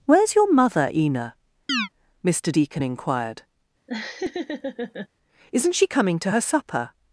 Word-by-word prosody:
"Where's 375 +10 +6
your 420 -2 +6
mother, 250 - +4
Ina?" 130 -7 -1 0.9
Mister 175 -2 +1
Deacon 155 -2 0
inquired. 125 -3 -4 2.1
"Isn't 350 0 +2
she 390 0 +4
coming 185 - +1
to 190 +2 -2
her 230 +4 +2
supper?" 235 - -1
170 Hz, 110 wpm, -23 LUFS, -, 2.1 s, Where's